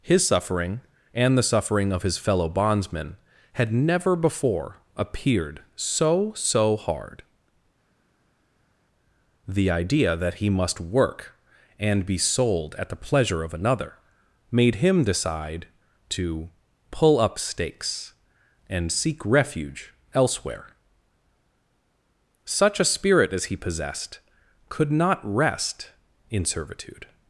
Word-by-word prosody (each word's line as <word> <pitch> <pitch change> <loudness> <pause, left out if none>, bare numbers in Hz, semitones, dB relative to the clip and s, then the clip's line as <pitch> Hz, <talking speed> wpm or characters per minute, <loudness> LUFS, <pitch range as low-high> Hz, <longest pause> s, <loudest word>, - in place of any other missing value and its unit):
His 185 +1 +4
suffering, 90 - 0 0.3
and 125 +2 +4
the 125 - +4
suffering 105 -2 +1
of 90 -2 -2
his 90 -2 -1
fellow 90 -6 0
bondsmen 95 -5 -1 0.4
had 120 -2 0
never 175 - +2
before 165 -3 -1 0.2
appeared - - -2
so 175 +7 +1
so 110 - +2
hard. 105 - -7 2.2
The 95 0 0
idea 85 - +2
that 85 0 -3
he 105 +3 -2
must 95 -3 0
work, 85 -1 -1 0.4
and 100 -3 0
be 95 -1 -2
sold 85 - +1
at - - -7
the - - -11
pleasure 115 - +1
of 80 - -8
another, - - -1 0.6
made 120 -1 +4
him 180 -2 +4
decide 80 -4 -3 0.5
to 90 - -2 0.7
"pull 155 -3 +5
up 110 -4 +1
stakes," - - -5 0.5
and 85 -3 -1
seek 160 -1 -1
refuge 90 - 0 0.2
elsewhere. 130 -2 0 1.8
Such 205 0 +3
a 190 - +5
spirit 190 - +4
as 95 - -2
he 95 - -7
possessed 85 -1 -6 0.5
could 155 -1 -1
not 175 +5 +3 0.3
rest - - -2 0.5
in 90 - -1
servitude. - - -6
105 Hz, 115 wpm, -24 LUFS, 90-145 Hz, 2.2 s, pull